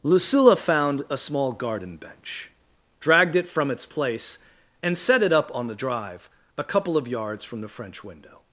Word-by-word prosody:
Lucilla 185 - +6
found 145 -4 -1
a 140 - -3
small 140 0 -2
garden 110 -7 -9
bench, 80 - -13 0.5
dragged 165 +2 +4
it 180 -1 0
from 155 -5 -3
its - - -6
place, 130 -7 -4 0.4
and 175 0 -2
set 250 +8 +7
it 190 -5 +2
up 155 -1 +1
on 120 -1 -7
the 110 - -10
drive 110 -7 -8 0.3
a - - -5
couple 195 -5 -2
of 130 -6 -4
yards 110 -3 -8
from 110 +1 -12
the 110 - -11
French 105 - -14
window. - - -22
140 Hz, 185 wpm, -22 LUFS, 115-175 Hz, 0.5 s, set